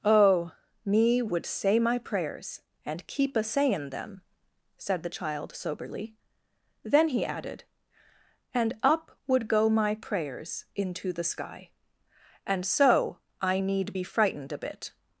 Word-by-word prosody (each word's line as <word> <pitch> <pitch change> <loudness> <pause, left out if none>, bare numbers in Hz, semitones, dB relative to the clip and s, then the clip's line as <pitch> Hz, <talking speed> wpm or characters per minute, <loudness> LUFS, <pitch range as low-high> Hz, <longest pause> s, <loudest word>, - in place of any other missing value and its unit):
"Oh, 195 -5 +6 0.3
me 225 +4 +4
would 175 -8 -2
say 200 +3 +2
my 235 +1 +2
prayers, 195 -9 -5 0.2
and 155 +4 -6
keep 275 -3 -1
a 220 - +2
sayin' 220 - +1
them," 195 +7 -9 0.5
said 185 -4 -2
the 175 - -3
child, 150 -2 -5
soberly, 220 +8 -6 0.7
then 315 +3 +5
he 250 -5 0
added, - - -6 0.9
"and 230 -3 +1
up 320 +1 +2
would 260 -4 +2
go 220 0 +4
my 215 -1 +3
prayers 170 - -5
into 185 -2 -3
the 170 0 -4
sky, 170 - -5 0.8
and 190 -2 -1
so 255 +7 +4 0.2
I 190 0 +2
need 195 0 -1
be 185 - -3
frightened 180 -8 0
a - - -4
bit." - - -8
205 Hz, 140 wpm, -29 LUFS, 180-230 Hz, 0.9 s, Oh